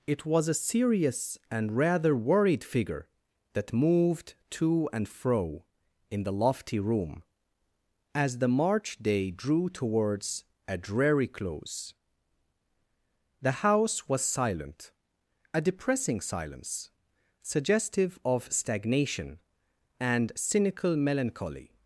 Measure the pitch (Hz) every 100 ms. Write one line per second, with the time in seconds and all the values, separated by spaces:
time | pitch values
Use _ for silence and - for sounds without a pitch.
0 | - 147 156 165 160 156 - 233 247 214
1 | 147 - - - _ 113 110 110 160 180
2 | 160 135 113 190 202 139 - 123 95 76
3 | - _ _ _ _ 104 - 113 156 175
4 | 170 160 - - _ - 165 165 151 113
5 | 104 - 127 117 85 73 _ _ _ _
6 | _ 101 98 98 117 - - 107 101 113
7 | 82 - - _ _ _ _ _ _ _
8 | _ 147 143 123 123 127 170 214 - -
9 | 110 101 95 90 131 160 180 - 120 110
10 | 107 104 - - _ _ - 92 92 110
11 | 143 147 117 - 95 76 - - - _
12 | _ _ _ _ _ _ _ _ _ _
13 | _ _ _ _ 131 135 208 208 220 -
14 | - 135 - - 120 87 71 - - _
15 | _ _ _ _ _ 165 165 185 - 262
16 | - 107 - 90 78 65 - - - _
17 | _ _ _ _ - 156 139 214 - -
18 | 185 - 127 123 - - - 107 110 135
19 | 143 - 71 80 _ _ _ _ _ _
20 | 123 120 113 - - 214 196 190 180 160
21 | 143 139 120 - 87 67 - _